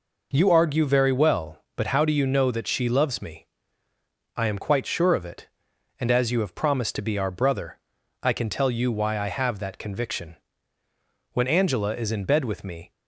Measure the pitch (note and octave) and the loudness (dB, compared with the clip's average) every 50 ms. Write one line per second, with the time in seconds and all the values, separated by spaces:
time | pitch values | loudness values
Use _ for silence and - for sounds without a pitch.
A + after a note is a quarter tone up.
0 | _ _ _ _ _ _ - C3+ F3+ G3 F3 E3 E3+ D#3 C#3+ D#3 D#3 C3+ C#3 C#3 | _ _ _ _ _ _ 2 4 4 6 6 6 4 4 2 0 2 4 4 4
1 | C3+ C3+ C3 B2+ D3 D#3+ B2 F2+ D#2 D#2+ E2+ - _ _ _ - A2 - - C#3+ | 4 4 4 4 4 4 4 0 -2 -8 -12 -18 _ _ _ -4 -2 0 2 2
2 | D#3 D#3 D3+ D3 C#3 C3+ C3+ C#3 C3+ B2+ A2+ A2+ A2 - - - B2 A#2+ A#2+ C3 | 2 2 2 2 2 2 2 2 2 2 0 -2 -4 -4 -4 -2 0 0 2 2
3 | D3+ D3 B2 - G#2 E2+ D#2+ - _ _ _ _ _ _ _ _ _ _ _ _ | 2 0 -2 -8 -8 -10 -12 -14 _ _ _ _ _ _ _ _ _ _ _ _
4 | _ _ _ _ _ _ _ - A#2 A2 G#2 G2+ - - D3 C#3 A#2 - - - | _ _ _ _ _ _ _ -4 -2 -2 -2 -4 0 0 0 0 0 -4 -2 0
5 | E3+ F#3 D#3+ G#2 F2 E2+ - - - _ _ _ _ _ _ _ _ _ _ _ | 2 2 2 0 -2 -8 -12 -14 -18 _ _ _ _ _ _ _ _ _ _ _
6 | C3 A#2 A#2+ B2 B2+ A2+ A#2+ A#2 G#2+ G2 _ - - D3+ C#3+ C3 A#2 - - - | 0 2 2 2 2 2 0 0 0 -2 _ -2 0 0 0 0 -2 -4 -4 -4
7 | G2+ A2+ G#2 G2 F#2+ F#2+ F#2 - B2 C#3 C3 G#2 E2+ E2 - _ _ _ _ _ | -4 -2 -2 0 -2 -2 -2 0 0 0 0 -2 -6 -10 -12 _ _ _ _ _
8 | _ _ _ _ - C3 A#2+ - A#2 G#2+ - - C#3 C3 B2 A#2 B2 B2 A2+ G#2 | _ _ _ _ -2 -2 0 0 -2 -4 -2 0 0 0 0 0 0 0 0 0
9 | G#2+ G#2+ A2 G#2 G2+ G2+ - - C3 B2+ A2+ G2 G2+ G2 F#2+ _ - A2 G2 G2+ | 0 0 0 -2 -4 -4 -4 -2 -2 -2 -2 -4 -6 -8 -8 _ -8 -6 -4 -4
10 | B2 - - - E2+ D#2 D#2+ _ _ _ _ _ _ _ _ _ _ _ _ _ | -6 -6 -6 -8 -8 -10 -14 _ _ _ _ _ _ _ _ _ _ _ _ _
11 | _ _ _ _ _ _ _ B2 B2 B2 D3+ F3+ G3 E3 C3 A2 G2+ G#2 A2 - | _ _ _ _ _ _ _ -2 0 2 2 2 2 2 0 0 0 -2 -2 -2
12 | A#2+ G2+ A2 G#2 G2 F2+ C#3 D#3 C#3 A2+ G2+ - - F#2+ E2+ E2 - _ _ _ | -4 -4 -2 -4 0 0 0 0 0 -2 -4 -4 -6 -10 -8 -10 -12 _ _ _
13 | _ | _